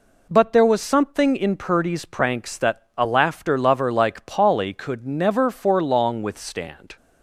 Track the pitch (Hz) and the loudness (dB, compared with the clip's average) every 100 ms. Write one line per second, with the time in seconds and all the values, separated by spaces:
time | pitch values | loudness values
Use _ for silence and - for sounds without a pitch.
0 | _ _ _ 190 226 233 226 220 - 277 | _ _ _ 2 4 4 4 2 0 0
1 | 285 - 277 269 202 196 - 170 170 170 | 0 0 0 0 -2 -4 -2 -2 0 -6
2 | - - 127 123 - - 120 - _ - | -8 -2 -2 -2 -8 -2 -2 -2 _ -4
3 | 120 123 160 - - 135 127 131 131 117 | 0 2 2 -2 -4 0 2 2 0 2
4 | 113 - - - 208 139 98 98 - 120 | 0 -2 -8 0 2 2 -2 -6 -10 -8
5 | 123 147 190 214 262 - 196 190 156 123 | -6 -2 0 0 -2 -2 0 0 2 0
6 | 117 117 104 - - - 82 - - - | 0 -2 -6 -8 -12 -10 -10 -16 -20 -20
7 | _ _ | _ _